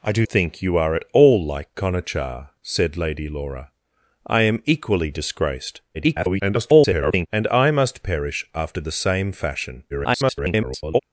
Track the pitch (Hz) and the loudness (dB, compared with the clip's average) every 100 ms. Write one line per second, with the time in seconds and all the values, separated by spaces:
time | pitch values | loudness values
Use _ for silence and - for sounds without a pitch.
0 | 107 107 110 104 85 - 92 85 80 82 | 0 0 0 -2 -6 -4 -2 0 0 -2
1 | - 123 143 113 76 71 73 - 95 90 | 0 6 8 6 0 -6 -10 -4 -2 -2
2 | - 82 65 62 71 _ - - 85 78 | -4 -6 -6 -8 -14 _ -8 0 0 0
3 | 82 73 76 76 71 65 - _ _ _ | -4 -4 -8 -6 -8 -10 -14 _ _ _
4 | _ _ - 113 110 113 - 156 - 95 | _ _ -2 2 2 2 0 0 2 0
5 | 80 73 - - 76 65 - - _ 80 | 0 -4 -8 -2 -4 -4 -12 -16 _ -2
6 | 78 - - 95 98 - - 156 135 85 | -2 0 -2 0 0 -2 6 6 6 4
7 | 73 92 85 107 113 123 139 147 131 - | 2 0 0 -2 2 2 4 2 0 -2
8 | - 80 71 - - 82 80 90 78 - | -4 -2 -2 -6 -8 -6 -6 -6 -6 -4
9 | 98 92 98 95 76 65 - 64 _ 69 | -2 0 -2 -4 -6 -6 -10 -12 _ -4
10 | 65 123 - - 90 95 65 65 78 80 | -2 0 0 -2 -2 -2 -2 -6 -2 -2
11 | _ | _